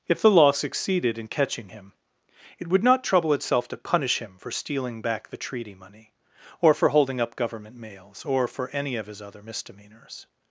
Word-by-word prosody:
If 170 - +1
the 220 - +8
law 155 -7 +8
succeeded 140 - -1
in 115 -1 -8
catching 120 -5 -3
Him 100 -2 -18 0.7
it 175 - -7
would 190 +3 +2
not 255 +1 +5
trouble 165 -8 +3
itself 125 -3 0
to - - -7
punish 145 -8 0
him 105 -5 -12
for - - -11
stealing 125 -5 -4
back 115 -1 -4
the - - -10
Treaty 120 -6 -8
Money, 105 +4 -22 0.5
or 155 -3 +7
for - - +3
holding 135 -4 +2
up 120 0 -2
Government 115 -2 -6
mails, 100 -4 -15
or 130 -3 0
for 125 +1 -7
any 140 -2 -3
of 110 -3 -6
his 105 -1 -12
other 105 0 -14
misdemeanors. 105 0 -12
120 Hz, 195 wpm, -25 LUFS, 110-145 Hz, 0.7 s, the